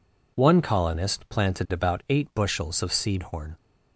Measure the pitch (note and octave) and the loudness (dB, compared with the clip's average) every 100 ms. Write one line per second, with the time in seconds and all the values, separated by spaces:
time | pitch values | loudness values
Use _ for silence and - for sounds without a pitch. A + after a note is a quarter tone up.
0 | _ _ _ - C#3 F3+ - G2+ E2+ E2 | _ _ _ 4 6 6 4 0 0 0
1 | G2 - - - G2 F2+ F#2 F2 F2 F2 | -2 -4 -6 0 0 0 -4 0 0 -2
2 | - C#3+ D3 - G2+ - E2 - F#2 - | -2 -2 -2 -2 -2 -2 -4 -4 -2 -2
3 | A2 F#2+ - D#2+ D2+ D#2+ _ _ _ | -2 -4 -4 -10 -10 -14 _ _ _